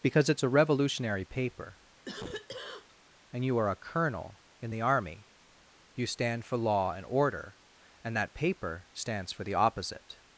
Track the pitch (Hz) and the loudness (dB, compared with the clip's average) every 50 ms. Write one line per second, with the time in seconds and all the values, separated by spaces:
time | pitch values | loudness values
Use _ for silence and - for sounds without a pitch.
0 | - 135 - 151 143 156 151 - - 127 127 143 156 151 151 139 143 139 - - | 2 6 6 6 6 6 2 2 2 4 6 6 6 6 6 4 4 2 0 -2
1 | 123 110 101 95 92 - - 131 127 123 - - - - - - - - - - | -2 -2 -2 -2 -2 -4 -4 -2 -2 -2 -4 -8 -14 -14 -16 -20 -20 -20 -20 -14
2 | - - - - - - - 427 - - 508 508 - - - - - - - - | -12 -12 -10 -10 -10 -10 -10 -12 -12 -12 -14 -12 -12 -12 -14 -16 -18 -20 -20 -20
3 | - - - - - - - 123 127 131 123 117 107 101 92 - - - - 165 | -20 -20 -20 -20 -20 -10 -6 -4 0 0 2 2 2 2 0 -2 -8 -4 -2 0
4 | 165 151 113 85 85 - 104 - - - - - - 113 110 113 113 127 139 131 | 0 0 -2 -4 -8 -10 -14 -20 -20 -20 -16 -12 -8 -6 -4 -2 2 2 2 2
5 | 101 78 85 104 - - - - - - - - - - - - - - - - | 0 -4 -10 -14 -18 -20 -20 -20 -20 -20 -20 -20 -20 -20 -20 -20 -20 -12 -4 -4
6 | 123 - - - 123 120 117 117 117 - 131 120 113 110 104 98 95 92 85 95 | -4 -4 -2 -2 0 0 0 -4 -4 -4 -2 0 2 2 4 4 2 0 -2 -6
7 | 95 - 123 135 143 139 101 - - 98 - - - - - - - - - - | -8 -2 2 2 2 2 0 -4 -10 -12 -16 -20 -20 -20 -20 -20 -20 -20 -20 -10
8 | - 117 113 110 104 - - - 151 175 190 - - 87 82 87 90 - - - | -8 -2 0 0 -2 -2 -2 -2 -2 -2 -2 -2 -4 -6 -6 -6 -12 -16 -12 -8
9 | - 123 110 101 90 - - - 98 92 98 90 104 113 - 104 90 - - - | -6 -4 -4 -4 -6 -8 -8 -8 -6 -2 2 4 4 4 2 0 -8 -8 -10 -12
10 | - - - - - - - | -16 -20 -20 -20 -20 -20 -20